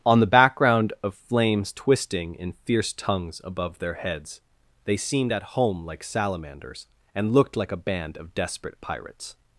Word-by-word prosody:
"On 115 0 +8
the 110 - +6
background 125 -2 +7
of 100 -1 -4
flames 105 -2 +1
twisting 95 -11 0
in 90 0 -9
fierce 115 -4 -1
tongues 90 -5 -4
above 90 -2 -7
their 85 0 -4
heads 75 -1 -7 0.4
they 100 0 +1
seemed 125 +3 0
at 100 - -1
home 100 -5 -1
like 80 -1 -11
salamanders, 85 -10 -5 0.3
and 105 +4 -1
looked 140 -3 +5
like 105 -3 -3
a - - -3
band 85 -3 -5
of 80 +2 -16
desperate - - -6
pirates. - - -10
100 Hz, 165 wpm, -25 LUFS, 85-115 Hz, 0.4 s, On